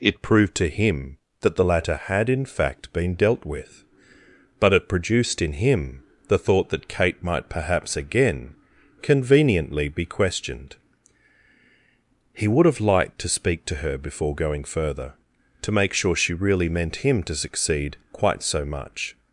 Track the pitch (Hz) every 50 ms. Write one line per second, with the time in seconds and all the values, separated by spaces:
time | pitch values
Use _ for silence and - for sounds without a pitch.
0 | 127 107 - - - - 110 107 104 95 _ - 95 78 - - 107 110 85 69
1 | 67 67 69 _ _ _ _ _ - 104 - - 92 90 87 82 - - 80 76
2 | - - 95 101 113 120 131 131 135 - - - 78 69 69 _ - - - 85
3 | 85 90 90 87 104 107 120 - - 78 73 69 - - - - _ _ _ _
4 | _ _ - - - - - _ _ _ _ _ 107 98 98 90 - _ 101 90
5 | 82 - 113 120 117 - - - 95 78 76 76 107 139 131 92 71 65 65 67
6 | - _ _ _ _ - 101 90 - - 98 95 - - - - - - - -
7 | 92 92 - - - 90 85 71 - - - 85 76 82 90 78 - - - 78
8 | 71 73 - 117 135 117 78 62 60 67 73 _ _ _ _ _ _ _ _ _
9 | - - 143 139 127 123 139 151 151 139 101 85 76 - 71 73 73 73 73 87
10 | 85 - - - 104 90 - - - - 64 60 69 67 - _ _ _ _ _
11 | _ _ _ _ _ _ _ _ _ _ _ _ _ _ _ _ _ _ _ _
12 | _ _ _ _ _ _ _ - 107 104 110 143 170 165 143 - 107 104 98 92
13 | 73 - _ - - 87 - - - 95 87 80 _ - - 76 85 76 69 67
14 | 71 - - - 80 76 73 73 80 76 76 73 71 - - 80 78 76 69 67
15 | 65 67 - _ _ _ _ _ _ _ _ _ - - 104 104 98 95 - -
16 | - 92 85 - - - 87 85 98 101 98 92 85 82 85 85 85 82 - -
17 | - 139 135 104 82 - 80 73 - - - - - - 80 73 73 71 - -
18 | _ _ - - - 98 64 - - - - 78 71 71 73 69 - - _ -
19 | - - - _ _ _